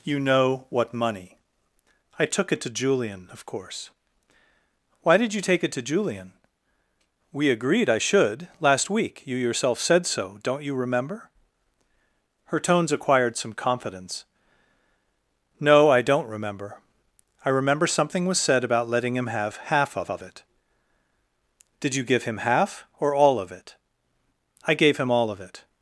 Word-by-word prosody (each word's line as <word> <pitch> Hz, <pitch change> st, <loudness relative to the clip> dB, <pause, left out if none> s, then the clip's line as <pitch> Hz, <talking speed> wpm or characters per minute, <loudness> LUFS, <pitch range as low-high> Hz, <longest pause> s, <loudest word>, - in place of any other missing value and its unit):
"You 145 Hz, -2 st, -3 dB
know 130 Hz, -1 st, +2 dB
what 120 Hz, -2 st, -2 dB
money." 115 Hz, -6 st, -5 dB, 0.8 s
"I -, -, +2 dB
took -, -, -2 dB
it -, -, 0 dB
to -, -, -6 dB
Julian, 120 Hz, -6 st, -3 dB
of -, -, -18 dB
course." -, -, -11 dB, 1.1 s
"Why 165 Hz, -, +6 dB
did 240 Hz, -3 st, -1 dB
you 210 Hz, -, -3 dB
take 180 Hz, -1 st, +1 dB
it 165 Hz, -, -1 dB
to 135 Hz, -, -5 dB
Julian?" 120 Hz, -, -4 dB, 1.0 s
"We 145 Hz, +1 st, 0 dB
agreed 130 Hz, -, +1 dB
I -, -, +3 dB
should, 180 Hz, -3 st, +2 dB
last 140 Hz, -1 st, +3 dB
week 210 Hz, +2 st, -3 dB
you 125 Hz, -2 st, -5 dB
yourself 120 Hz, -1 st, -1 dB
said 175 Hz, +1 st, +3 dB
so 95 Hz, +2 st, -4 dB
don't 130 Hz, +6 st, -4 dB
you 140 Hz, -1 st, -5 dB
remember?" 125 Hz, -, -4 dB, 1.2 s
Her -, -, -3 dB
tones 175 Hz, -3 st, +2 dB
acquired 130 Hz, -5 st, +2 dB
some 110 Hz, -, -6 dB
confidence. 100 Hz, -7 st, -5 dB, 1.3 s
"No, 150 Hz, 0 st, +7 dB
I 125 Hz, -, +6 dB
don't 140 Hz, +5 st, +1 dB
remember. 105 Hz, -2 st, -10 dB, 0.6 s
I -, -, 0 dB
remember 140 Hz, +4 st, +2 dB
something 165 Hz, +3 st, 0 dB
was 185 Hz, -1 st, +2 dB
said 130 Hz, -6 st, +3 dB
about 120 Hz, -1 st, 0 dB
letting 120 Hz, +1 st, -1 dB
him 125 Hz, -1 st, -3 dB
have 105 Hz, -2 st, -5 dB
half 145 Hz, -2 st, 0 dB
of -, -, -6 dB
of -, -, -7 dB
it. -, -, -19 dB, 1.4 s
Did 145 Hz, -3 st, -2 dB
you 135 Hz, -, -1 dB
give 120 Hz, -1 st, 0 dB
him 115 Hz, -2 st, -5 dB
half 125 Hz, -, 0 dB
or 145 Hz, -2 st, 0 dB
all 140 Hz, -3 st, +5 dB
of 95 Hz, -2 st, -9 dB
it?" 90 Hz, 0 st, -19 dB, 0.9 s
"I 160 Hz, -, +3 dB
gave 150 Hz, -1 st, +4 dB
him 130 Hz, -3 st, -1 dB
all 120 Hz, -2 st, +2 dB
of 100 Hz, -1 st, -11 dB
it." 95 Hz, 0 st, -18 dB
130 Hz, 160 wpm, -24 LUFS, 115-150 Hz, 1.4 s, No